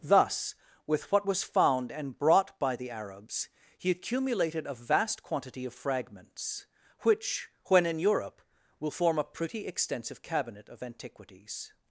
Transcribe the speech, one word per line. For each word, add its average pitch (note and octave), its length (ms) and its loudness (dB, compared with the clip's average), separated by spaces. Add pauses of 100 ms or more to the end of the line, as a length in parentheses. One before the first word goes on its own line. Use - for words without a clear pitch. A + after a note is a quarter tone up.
Thus, D#3+ 520 2 (320)
with D3+ 240 0
what G3 160 2
was G3 180 -2
found C3 480 2
and C#3 280 -10
brought F3 400 4
by B2+ 180 0
the B2+ 140 -8
Arabs, G#2+ 580 -10 (280)
he F3+ 140 -2
accumulated F3+ 760 -2
a C#3 80 -6
vast D3+ 480 0
quantity C3 420 -6
of A#2+ 100 -8
fragments, - 920 -6 (340)
which, - 480 0 (160)
when F3+ 200 6
in E3 140 -2
Europe, D#3+ 420 0 (380)
will D3+ 120 -4
form D#3+ 280 2
a D3+ 80 0
pretty - 420 -8
extensive C3 540 -6
cabinet A#2 480 -6
of A#2+ 140 -12
antiquities. A2+ 920 -14 (180)